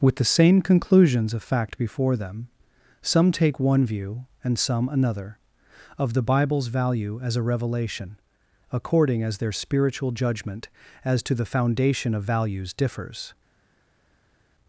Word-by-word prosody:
With 130 -2 +5
the 130 -3 -1
same 175 +9 +6
conclusions 175 - +5
of 115 -2 -5
fact 115 -5 -3
before 130 +2 -1
them, 105 +2 -9 0.6
some 170 +2 +4
take 155 -5 +1
one 135 0 +3
view, 110 +2 -7 0.2
and 125 -2 -1
some 125 0 0
another, 110 -7 -2 0.6
of 135 -5 -2
the 130 - +1
Bible's 140 +1 +1
value 120 -3 -3
as 120 -2 -3
a 120 - -1
revelation, 115 -4 -4 0.5
according 130 -1 +1
as 110 -2 -4
their 110 +1 -3
spiritual 135 +5 -1
judgment 115 -3 -5 0.4
as 130 -2 +1
to 135 - -2
the 120 -1 -3
foundation 125 0 0
of 105 - -4
values 100 -4 -3
differs. 130 0 -6
120 Hz, 140 wpm, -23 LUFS, 110-135 Hz, 0.6 s, same